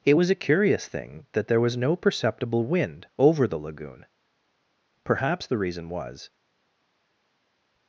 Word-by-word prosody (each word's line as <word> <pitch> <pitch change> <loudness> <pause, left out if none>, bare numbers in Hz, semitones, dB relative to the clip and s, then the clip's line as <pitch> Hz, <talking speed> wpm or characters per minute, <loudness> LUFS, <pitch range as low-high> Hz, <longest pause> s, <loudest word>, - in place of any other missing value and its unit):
It 145 - +6
was 175 +4 +4
a 190 - +4
curious 195 +4 +2
thing 80 +2 -11
that 105 -1 -2
there 115 -1 +4
was 120 +1 +1
no 130 +8 0
perceptible 120 - 0
wind 175 +3 -2
over 140 -3 +5
the - - -5
lagoon. 75 -3 -13 1.0
Perhaps - - -1
the - - -1
reason 85 -4 -5
was 90 0 -10
120 Hz, 135 wpm, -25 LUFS, -, 1.0 s, It